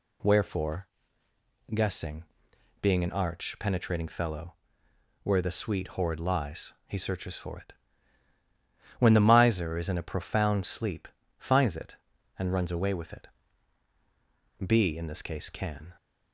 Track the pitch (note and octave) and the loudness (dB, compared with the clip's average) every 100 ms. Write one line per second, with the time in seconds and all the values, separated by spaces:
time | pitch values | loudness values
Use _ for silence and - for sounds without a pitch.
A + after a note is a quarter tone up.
0 | _ _ G#2 G#2 G2 E2 D#2 E2 - _ | _ _ 4 4 4 -2 -4 -4 -10 _
1 | _ _ _ _ _ _ - G#2+ G#2+ - | _ _ _ _ _ _ -6 -2 0 0
2 | D2+ D#2 - _ _ _ _ _ G2+ F#2 | -2 -8 -14 _ _ _ _ _ 0 2
3 | F2 G2 F2 E2 - - G#2 F#2 - E2+ | 0 -2 -4 -4 -12 -6 -4 -2 -4 -4
4 | D#2+ - E2 D#2 E2 _ _ _ _ _ | -4 -4 -4 -6 -10 _ _ _ _ _
5 | _ _ - F#2+ F2+ - - F#2+ F#2 - | _ _ 0 0 2 -2 -2 -4 -4 -4
6 | F2 D#2 F2 F2+ C#2+ D2 - - _ G2 | -4 -2 -2 -2 -2 -6 -6 -10 _ -4
7 | - F#2 F#2 - E2 E2 - - _ _ | -4 -4 -8 -12 -12 -12 -16 -20 _ _
8 | _ _ _ _ _ _ _ _ - - | _ _ _ _ _ _ _ _ -20 2
9 | A#2+ A2 G#2 A#2 A#2+ F#2+ E2 E2 E2+ F2+ | 6 8 8 8 6 2 -4 -2 -2 -2
10 | - F#2 - A2 G#2+ G2+ F#2 - A2 D#2+ | -2 -6 -2 0 2 0 -2 -4 -4 -6
11 | - _ _ _ - C3 B2 D#2 - - | -12 _ _ _ 2 2 2 -2 -12 -18
12 | _ _ _ - F#2 F#2 F2 F2 G2 F#2 | _ _ _ -6 -2 0 0 -2 -2 -2
13 | E2 - - _ _ _ _ _ _ _ | -6 -14 -18 _ _ _ _ _ _ _
14 | _ _ _ _ _ _ F#2 A2+ F#2+ D#2 | _ _ _ _ _ _ 2 4 4 0
15 | E2 D2+ - D#2+ - - F2+ C#2+ D#2+ - | -4 -6 -6 -6 -6 -6 -8 -8 -14 -20
16 | _ _ _ | _ _ _